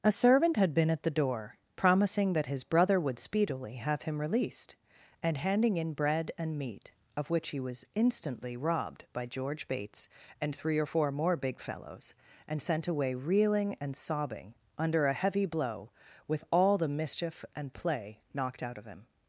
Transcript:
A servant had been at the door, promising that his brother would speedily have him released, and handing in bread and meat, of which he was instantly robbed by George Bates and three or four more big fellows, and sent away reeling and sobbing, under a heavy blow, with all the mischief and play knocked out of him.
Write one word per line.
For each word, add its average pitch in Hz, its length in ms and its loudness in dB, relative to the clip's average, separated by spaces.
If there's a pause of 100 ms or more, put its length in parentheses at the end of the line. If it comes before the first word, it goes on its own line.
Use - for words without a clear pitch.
A 214 80 6
servant 277 460 6
had 185 160 4
been 160 160 4
at 160 140 0
the 160 80 0
door, 127 460 -2 (180)
promising 190 580 4
that 156 140 0
his 135 160 -4
brother 180 360 4
would 143 200 0
speedily 131 560 0
have 143 260 -2
him 151 180 -4
released, 160 560 -2 (460)
and 160 160 0
handing 196 400 0
in 160 160 -2
bread 156 460 0
and 160 180 -4
meat, 127 340 -8 (240)
of 147 140 -4
which 165 200 0
he 143 100 -4
was 127 340 -6
instantly 131 640 0
robbed 127 560 -4
by 123 140 -4
George 135 400 -6
Bates - 420 -6 (320)
and 151 140 -2
three 156 240 0
or 151 80 0
four 147 260 0
more 156 240 0
big 131 240 -4
fellows, - 540 -10 (340)
and 156 140 -4
sent 160 260 -2
away 143 260 0
reeling 202 680 2
and 139 120 -6
sobbing, 123 600 -4 (240)
under 160 280 2
a 139 80 4
heavy 196 320 0
blow, 120 440 -2 (400)
with 151 200 -2
all 190 280 6
the 165 100 2
mischief 156 560 -4 (100)
and 139 200 -8
play 113 480 -4 (120)
knocked 131 300 -4
out 120 140 -8
of 107 80 -14
him. 101 220 -16 (220)